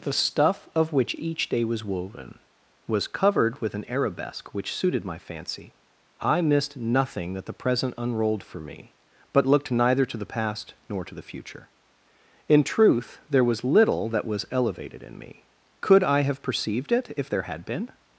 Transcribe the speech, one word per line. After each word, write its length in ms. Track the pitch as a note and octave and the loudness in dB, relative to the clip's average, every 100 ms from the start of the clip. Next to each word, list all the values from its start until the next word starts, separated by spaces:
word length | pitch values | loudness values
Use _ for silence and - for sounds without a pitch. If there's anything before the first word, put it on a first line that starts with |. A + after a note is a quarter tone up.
The 120 | D3+ | -2
stuff 540 | C3+ - - D#3 F#3+ - | -2 0 2 2 2 -2
of 180 | D#3+ D#3+ | 0 2
which 220 | C#3+ A#2+ | 2 0
each 320 | - E3 D#3+ - | -2 -4 -4 -2
day 160 | A#2+ | 0
was 220 | A2+ A2+ | 0 -2
woven 540 | G#2+ F#2 F#2 A2 B1+ - _ _ _ _ - | -2 -4 -4 -10 -14 -18 _ _ _ _ -2
was 200 | G#2+ - | -2 -2
covered 540 | - G3 G3 A2+ B2 | 2 2 4 0 0
with 140 | A2 | -4
an 100 | G#2 - | -4 -4
arabesque 640 | C3 A#2+ E2+ A#1+ - - | -2 -2 -4 -8 -10 -8
which 220 | G2+ - | -6 -6
suited 320 | - F#3 C3 | -2 0 0
my 140 | F#2+ E2+ | -4 -10
fancy. 560 | - E2 E2+ - B2 _ _ _ _ _ | -10 -10 -10 -12 -14 _ _ _ _ _
I 180 | A#2 D#3+ | 0 2
missed 380 | D#3+ D3 - B2+ | 4 2 2 -6
nothing 560 | A2+ B2+ C3 G2+ F2 | 0 0 0 -4 -4
that 120 | F#2+ - | -6 -8
the 140 | - | -4
present 360 | B2+ B2 B2+ - | -2 0 -2 -4
unrolled 440 | A#2+ A2+ A2 G#2+ | -4 0 0 -2
for 200 | - E2+ | -6 -12
me, 340 | D2+ - - _ _ _ _ | -12 -14 -18 _ _ _ _
but 120 | C#3 C3+ | 2 4
looked 260 | C#3 - | 2 2
neither 340 | A#2+ A#2+ B2+ B2+ | 2 4 4 0
to 100 | A2 | -2
the 100 | G2+ | -6
past 480 | A#2 A2 G#2 - - _ | -4 -4 -4 -12 -20 _
nor 160 | G2+ | -6
to 100 | F2 | -6
the 80 | E2 | -12
future. 480 | - C#2 - - - _ _ _ _ _ _ _ - | -12 -12 -12 -16 -20 _ _ _ _ _ _ _ 4
In 160 | D3+ | 4
truth 560 | C#3 - A3 A#2+ - - _ | 4 4 6 6 -2 -20 _
there 140 | C#3 | 2
was 180 | A#2+ A2+ | 4 0
little 460 | B2+ F3 G3 E2+ G#2+ | 2 4 4 2 0
that 160 | A2 | -2
was 220 | - G#2 - | -2 -4 -2
elevated 540 | C3 A#2+ E2+ C#2+ C2 | -2 -2 -4 -10 -12
in 140 | A1 G#1 | -14 -14
me. 320 | A#1 - _ _ _ _ | -16 -18 _ _ _ _
Could 200 | - G3 | 6 6
I 200 | E3 C#3+ | 6 2
have 200 | C#3+ C3+ | 2 -2
perceived 520 | - - - G#2+ C#3 | -4 -4 -2 -4 0
it 180 | A#3+ - - | -2 -2 -8
if 100 | C3 | -2
there 160 | G2+ | -2
had 220 | F#2 D#2+ F2 | -2 -8 -6
been? 260 | B2+ B3 _ _ | -6 -6 _ _